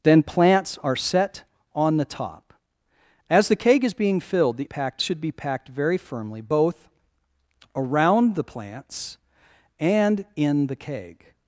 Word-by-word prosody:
Then 155 Hz, 0 st, +8 dB
plants 185 Hz, +4 st, +3 dB
are 130 Hz, -3 st, -1 dB
set 190 Hz, +7 st, 0 dB, 0.3 s
on 155 Hz, +1 st, +2 dB
the 145 Hz, -, 0 dB
top. -, -, -11 dB, 0.8 s
As 195 Hz, +5 st, +6 dB
the 215 Hz, -, +4 dB
keg 250 Hz, +5 st, +4 dB
is 240 Hz, -, -1 dB
being 195 Hz, -2 st, 0 dB
filled 165 Hz, -10 st, 0 dB
the 140 Hz, -, -7 dB
packed 135 Hz, -2 st, -5 dB
should 180 Hz, -5 st, -2 dB
be 160 Hz, -1 st, -4 dB
packed 135 Hz, -3 st, -7 dB
very 145 Hz, +7 st, -1 dB
firmly, 110 Hz, -9 st, -11 dB
both 155 Hz, +9 st, -1 dB, 0.9 s
around 165 Hz, -, +3 dB
the 150 Hz, -, -2 dB
plants 100 Hz, -, -11 dB, 0.6 s
and 205 Hz, +4 st, +2 dB
in 145 Hz, -1 st, +1 dB
the 135 Hz, -, -7 dB
keg. 105 Hz, -, -13 dB
155 Hz, 145 wpm, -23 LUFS, 135-190 Hz, 0.9 s, Then